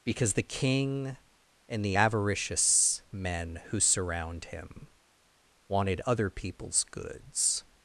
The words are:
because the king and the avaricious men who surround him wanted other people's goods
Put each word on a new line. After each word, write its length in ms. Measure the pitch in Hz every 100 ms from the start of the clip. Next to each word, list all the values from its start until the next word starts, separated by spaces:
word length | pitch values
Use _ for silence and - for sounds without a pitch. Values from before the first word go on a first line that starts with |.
because 300 | - - 110
the 100 | 107
king 720 | - - 135 135 135 135 135 131 _ _ _ _ -
and 160 | 113
the 140 | 101
avaricious 1040 | 95 110 110 101 95 - 87 - - - - -
men 500 | 98 90 87 85 82 -
who 120 | 107
surround 640 | - - 90 85 82 85
him 420 | - 80 - - - _ _ _ _ _ _ _ _
wanted 320 | 98 98 90 -
other 240 | 117 98
people's 540 | - 95 - - -
goods 840 | - - - - - - - - - _